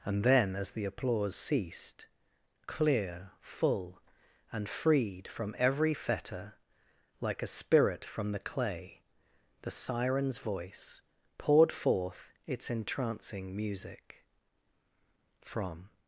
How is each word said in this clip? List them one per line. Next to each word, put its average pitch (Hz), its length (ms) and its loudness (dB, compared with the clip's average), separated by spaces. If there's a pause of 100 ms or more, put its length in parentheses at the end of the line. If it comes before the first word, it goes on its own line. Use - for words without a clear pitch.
And 101 200 0
then 113 320 4
as 98 160 -4
the 104 140 -4
applause 104 500 0
ceased, - 720 -4 (600)
clear, 98 640 0 (100)
full, 98 600 -2 (500)
and 107 180 -2
freed 113 580 2
from 107 320 -6
every 139 340 2
fetter, 101 640 -4 (680)
like 107 220 -2
a 113 40 -4
spirit 120 580 4
from 104 260 -4
the 101 80 -2
clay, 92 600 -4 (640)
the 117 80 -4
Siren's 131 680 0
voice - 640 -8 (360)
poured 156 360 8
forth 92 580 0 (160)
its 131 240 -4
entrancing 110 840 -4
music. 101 680 -6 (1160)
From 92 480 -6 (180)